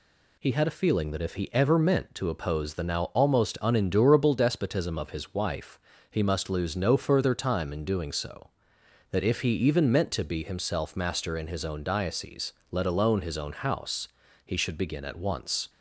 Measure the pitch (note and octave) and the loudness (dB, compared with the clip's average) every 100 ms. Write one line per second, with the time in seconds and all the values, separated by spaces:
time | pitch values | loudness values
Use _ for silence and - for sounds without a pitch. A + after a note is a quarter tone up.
0 | _ _ _ _ C#3 B2+ D#3 - F3+ G2 | _ _ _ _ -2 0 0 0 2 2
1 | D2+ D2+ E2+ - F#2 B2 C#3 E3 D#3+ C#3+ | 0 -2 -4 -4 -2 0 4 4 4 2
2 | - - F2+ D#2 - D#2 D2+ - F2 E2+ | -2 -4 -4 -2 0 0 -2 -4 -2 -2
3 | F2 A2+ C#3+ C3 - - A2 A#2+ F#2+ G2+ | 0 2 4 4 2 0 0 2 4 4
4 | B2+ D3+ D3+ C3 A#2+ - G2 G2 E2+ D#2+ | 6 6 6 2 0 0 -4 -2 -2 -4
5 | D2 D2+ - G2 G#2 C#2+ - - _ - | -6 -8 -6 -4 -2 -4 -10 -20 _ -20
6 | _ A2 G2+ F#2+ - F#2 E2+ E2+ G2 C3+ | _ 0 2 2 0 0 0 0 2 2
7 | - C#3 C3 B2 C3 G#2 D2 G#2 C#3+ F#2+ | 4 4 4 0 0 -2 -2 -6 -2 -2
8 | D2+ - - - - _ _ _ _ _ | -2 -6 -8 -14 -20 _ _ _ _ _
9 | _ F#2 F#2+ A#2 B2 G2+ B2+ D#3 C#3+ C3 | _ 0 0 2 0 4 4 4 4 4
10 | - - E2 E2 - F#2 - E2+ D#2 - | 2 -4 -4 -4 -4 -6 -4 -4 -4 -2
11 | F2 E2+ F2 E2 D#2+ E2 D#2+ D2+ D2+ G2+ | -4 -4 -4 -4 -4 -6 -6 -6 -4 -2
12 | F2+ - - - - _ _ F2+ F#2 F2 | -2 -6 -12 -10 -12 _ _ -2 0 2
13 | A2 G#2+ E2+ D2+ D2 - C3+ G2 - - | 2 2 0 -6 -8 -6 -4 -4 -6 -8
14 | - _ _ _ - F2+ - D#2 F#2+ C#2+ | -10 _ _ _ -6 -4 -4 -4 -4 -4
15 | C#2 - G2 D#2 - - - _ | -8 -6 -4 -4 -4 -6 -8 _